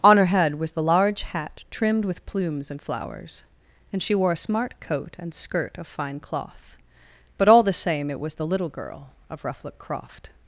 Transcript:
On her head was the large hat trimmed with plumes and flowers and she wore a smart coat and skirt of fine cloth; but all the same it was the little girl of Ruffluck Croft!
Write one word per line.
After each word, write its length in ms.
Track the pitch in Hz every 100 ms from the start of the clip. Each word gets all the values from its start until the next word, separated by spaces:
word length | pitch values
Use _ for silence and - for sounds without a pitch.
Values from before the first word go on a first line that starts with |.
On 140 | 202 208
her 80 |
head 300 | 185 190 160
was 160 | 147 160
the 100 | -
large 400 | 156 175 202 208
hat 420 | - 170 151 - -
trimmed 360 | - 220 220
with 200 | 202 175
plumes 460 | - 196 175 147 139
and 100 | 143
flowers 640 | - 117 71 - - - - _ _ _ _
and 80 | 196
she 140 | -
wore 160 | 202 185
a 60 |
smart 440 | 170 - 214 254 -
coat 360 | - 147 143 -
and 140 | 170
skirt 440 | - - 180 143 -
of 100 | 160
fine 320 | - 143 143
cloth; 580 | - 151 - - - - _ _ - - _ -
but 120 | 196
all 140 | 233
the 100 | 202
same 380 | 185 185 151 143
it 80 | 143
was 160 | 156
the 120 | - 156
little 220 | 190 165
girl 440 | - 71 - 135 - _
of 140 | 156
Ruffluck 360 | - 135 147 -
Croft! 500 | - 151 - - - _